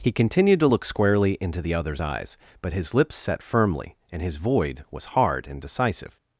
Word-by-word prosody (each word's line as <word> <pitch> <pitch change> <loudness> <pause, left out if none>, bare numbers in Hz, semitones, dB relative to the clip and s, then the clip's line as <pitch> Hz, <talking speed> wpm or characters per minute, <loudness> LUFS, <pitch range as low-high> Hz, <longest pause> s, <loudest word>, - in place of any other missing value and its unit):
He 125 - +2
continued 185 - +4
to 150 - +7
look 120 -6 +4
squarely 100 -1 +2
into 90 -1 -4
the 85 0 -3
other's 85 0 -4
eyes, 75 -6 -6 0.2
but 90 -1 -6
his 90 -6 -4
lips - - +2
set - - -3
firmly, 105 - 0 0.2
and 85 - -8
his 90 -3 -5
void 75 - -1
was - - -9
hard - - +1
and 70 -1 -12
decisive. 70 - -3
90 Hz, 195 wpm, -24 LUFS, 80-110 Hz, 0.2 s, to